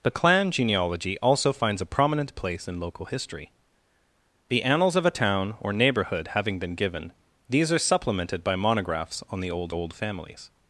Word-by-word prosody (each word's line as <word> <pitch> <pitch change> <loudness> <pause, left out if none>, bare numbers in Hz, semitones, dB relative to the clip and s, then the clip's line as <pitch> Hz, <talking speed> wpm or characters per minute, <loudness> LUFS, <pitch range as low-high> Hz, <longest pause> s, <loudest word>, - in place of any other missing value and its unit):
The - - +2
"clan" 185 +3 +5
genealogy 95 - 0
also 135 +2 +4
finds 110 -8 -1
a - - -3
prominent 145 - +1
place 90 -2 -6
in 90 -1 -7
local 85 -1 -9
history. - - -8 1.0
The 120 -2 +2
annals 170 +8 +4
of 185 -1 +3
a 175 - +6
town 100 - 0
or 100 - -4
neighborhood 125 +6 +2
having 105 -2 -1
been 90 -1 -6
given, 85 -3 -4 0.3
these 150 +6 +2
are 165 - +4
supplemented 95 - 0
by 95 - +1
monographs 95 -6 -1
on 95 - -6
the 90 -1 -4
old 85 0 -6
old 85 0 -6
families. 105 +1 -9
105 Hz, 175 wpm, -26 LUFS, 90-135 Hz, 1.0 s, a